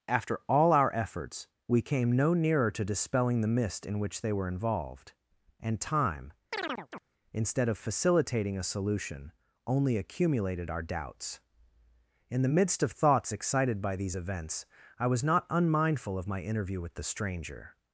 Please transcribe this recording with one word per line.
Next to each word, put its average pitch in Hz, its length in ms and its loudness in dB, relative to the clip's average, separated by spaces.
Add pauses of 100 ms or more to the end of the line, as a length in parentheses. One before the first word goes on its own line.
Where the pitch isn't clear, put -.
After 117 420 0
all 156 240 6
our 139 200 4
efforts, 87 540 -6 (200)
we 120 140 4
came 123 300 0
no 139 220 4
nearer 156 380 2
to 104 140 -2
dispelling 120 560 0
the 107 60 2
mist 113 380 0
in 104 140 -2
which 101 220 -4
they 107 120 0
were 98 140 0
involved; 90 680 -4 (460)
and 113 200 -2
time, 82 540 -2 (1000)
instead 110 360 0
of 110 100 -2
facilitating 117 800 0
a 92 60 -4
solution, 95 680 -4 (340)
only 135 320 2
accumulated 95 720 0
our 82 140 -4
doubts. 80 560 -8 (880)
In 127 140 0
the 127 60 4
midst 180 340 4
of 135 80 2
thoughts 139 400 2
excited 120 500 0
by 98 140 -2
these 92 220 -4
events, 90 500 -6 (340)
I 120 80 0
was 123 160 2
not 160 280 2
unmindful 156 680 2
of 92 100 -4
my 95 140 -4
interview 98 400 -2
with 85 140 -8
the 85 80 -8
stranger. 78 760 -8 (160)